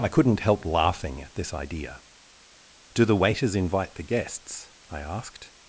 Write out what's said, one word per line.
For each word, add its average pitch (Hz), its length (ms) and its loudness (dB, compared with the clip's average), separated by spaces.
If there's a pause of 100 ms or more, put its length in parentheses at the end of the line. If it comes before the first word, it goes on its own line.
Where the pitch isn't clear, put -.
I 104 40 -2
couldn't 120 320 4
help - 260 2
laughing 80 560 0
at - 140 -18
this - 180 -6
idea. 71 480 -10 (920)
"Do 120 100 6
the 107 120 4
waiters 101 380 2
invite 95 420 0
the 85 60 -12
guests?" - 720 -6 (180)
I 76 100 -8
asked. 85 520 -12 (160)